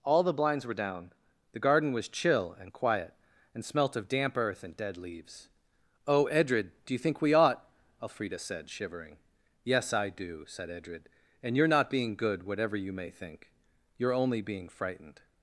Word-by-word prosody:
All 155 +5 +6
the 180 -1 +2
blinds 150 -3 +1
were 115 - -4
down; 95 -5 -6 0.4
the - - -10
garden 145 +1 +5
was 115 -5 -3
chill - - +1
and - - -17
quiet, - - 0 0.4
and 115 - -9
smelt 140 +2 +1
of 105 -5 -5
damp 135 +2 0
earth 115 -4 -1
and 85 -4 -14
dead 100 -4 -6
leaves. 85 -2 -14 0.6
"Oh, 145 0 +5
Edred, 125 - +2
do 130 - -3
you - - -3
think 155 +2 -1
we 155 -1 +4
ought?" 160 0 +6 0.3
Elfrida - - -7
said, - - -8
shivering. 80 -3 -9 0.5
"Yes, 125 0 +2
I 100 -1 +1
do," 85 -5 -11
said 85 - -10
Edred; 85 -2 -12 0.3
"and 120 +1 -2
you're 155 +1 +6
not 145 -2 +4
being 120 -6 0
good, 100 -3 -1
whatever 105 +2 -2
you 95 -1 -6
may 90 -2 -8
think. - - -16 0.5
You're 125 +1 +1
only 125 -3 +1
being 100 -4 -8
frightened." 90 -6 -8
110 Hz, 185 wpm, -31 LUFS, 95-135 Hz, 0.6 s, All